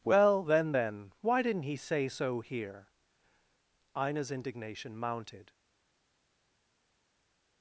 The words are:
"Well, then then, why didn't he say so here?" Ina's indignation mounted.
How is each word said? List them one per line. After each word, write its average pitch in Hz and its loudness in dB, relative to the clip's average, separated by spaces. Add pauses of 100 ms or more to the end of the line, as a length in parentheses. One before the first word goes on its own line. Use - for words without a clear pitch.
"Well, 202 6
then 156 2
then, 107 -2 (100)
why 247 2
didn't 208 -2
he 143 -4
say 139 -2
so 127 -2
here?" 101 -8 (1120)
Ina's 139 -2
indignation 117 -8
mounted. 117 -6 (2250)